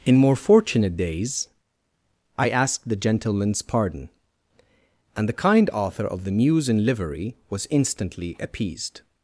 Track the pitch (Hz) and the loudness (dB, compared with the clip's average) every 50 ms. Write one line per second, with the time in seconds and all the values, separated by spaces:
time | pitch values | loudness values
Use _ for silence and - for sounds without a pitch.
0 | _ 127 127 131 135 135 135 - - - 208 220 220 - - 123 104 95 87 85 | _ 6 6 6 6 6 4 2 4 6 6 6 6 4 0 0 0 2 0 -2
1 | 90 85 80 82 104 127 139 - - _ _ _ _ _ _ _ _ _ _ _ | -2 -2 -2 -4 -6 -6 -6 -8 -10 _ _ _ _ _ _ _ _ _ _ _
2 | _ _ _ _ _ _ _ - 131 117 113 123 131 135 - - _ 120 110 101 | _ _ _ _ _ _ _ -2 -2 0 2 0 0 0 -2 -6 _ -6 -4 -2
3 | - 110 110 107 - 113 101 101 101 104 104 - - - - 117 107 90 73 71 | 0 0 0 0 0 -2 0 0 0 0 -2 -2 -6 -2 -2 0 0 -2 -4 -8
4 | 65 - _ _ _ _ _ _ _ _ _ _ _ _ _ _ _ _ _ _ | -14 -16 _ _ _ _ _ _ _ _ _ _ _ _ _ _ _ _ _ _
5 | _ _ _ 107 107 107 - - - 190 214 226 214 - - 107 101 95 - - | _ _ _ -4 -2 -2 -2 0 2 4 4 4 4 2 0 -4 -4 -4 -4 -4
6 | 104 - - 92 95 98 98 107 120 147 160 160 143 127 113 107 104 123 131 107 | -6 -4 -6 -6 -4 -2 0 2 2 2 2 2 2 2 0 2 2 0 0 -2
7 | 90 78 71 76 92 117 123 _ _ _ 101 101 - - 156 143 135 - - - | -4 -6 -6 -8 -8 -10 -10 _ _ _ -8 -8 -6 -2 0 0 0 0 -2 -6
8 | 101 87 - - 90 87 82 - - - - - 113 90 73 - - - _ - | -6 -8 -6 -8 -10 -10 -8 -10 -12 -12 -8 -6 -6 -6 -6 -10 -12 -14 _ -18
9 | _ _ _ _ | _ _ _ _